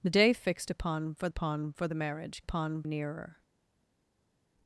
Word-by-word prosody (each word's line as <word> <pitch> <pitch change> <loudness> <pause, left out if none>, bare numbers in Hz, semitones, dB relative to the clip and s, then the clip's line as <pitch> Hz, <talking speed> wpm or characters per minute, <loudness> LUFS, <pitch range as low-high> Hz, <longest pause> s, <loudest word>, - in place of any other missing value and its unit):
The 185 - +3
day 210 +6 +10
fixed 185 -5 -2
upon 155 -3 -2
for 180 +4 -2
upon 150 -2 -2
for 170 +4 -2
the 165 - -4
marriage 155 +2 -4
upon 155 -2 -3
nearer. 155 +1 -5
160 Hz, 140 wpm, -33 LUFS, 155-175 Hz, -, day